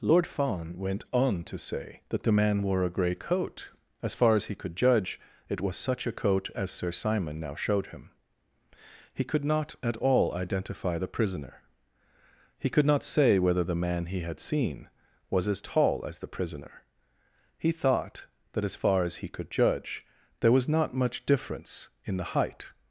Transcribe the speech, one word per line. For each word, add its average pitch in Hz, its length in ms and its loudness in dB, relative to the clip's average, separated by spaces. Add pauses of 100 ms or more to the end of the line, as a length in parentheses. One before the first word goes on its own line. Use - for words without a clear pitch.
Lord 165 220 6
Fawn 87 540 -4
went 95 320 -2
on 123 320 2
to 87 160 -8
say - 500 -6
that - 140 -2
the 117 80 4
man 104 320 4
wore 95 200 2
a 90 60 2
grey 90 240 2
coat, - 560 -4 (320)
as 107 140 -4
far 113 200 4
as 104 100 2
he 101 100 -6
could 87 200 -8
judge 120 440 2 (280)
it 98 140 -4
was 95 160 -2
such - 300 -2
a 117 40 -2
coat 98 440 0
as 95 160 -4
Sir - 200 -2
Simon 87 480 -2
now 73 140 -6
showed 101 340 0
him; 73 220 -16 (1040)
he - 100 -2
could 143 220 -2
not 156 380 0
at 120 140 0
all 120 360 2
identify 92 640 -2
the 90 100 -2
prisoner; 87 540 -4 (960)
he - 100 -4
could 143 180 2
not 147 180 2
say 123 340 4
whether 90 260 4
the 87 120 0
man 87 320 -2
he 90 140 -4
had 85 180 -6
seen 90 500 -2 (400)
was 92 180 2
as 101 140 0
tall 92 420 0
as 78 140 -8
the - 160 -10
prisoner; 82 480 -6 (800)
he 165 120 0
thought 104 540 -2 (280)
that 101 120 0
as 98 100 0
far 95 280 2
as 87 140 -2
he - 120 -8
could - 220 -8
judge, 98 520 0 (360)
there 117 120 4
was 127 160 4
not 151 280 0
much 127 320 -2
difference - 640 -2 (160)
in 95 120 -2
the 87 160 -6
height. - 380 -2 (180)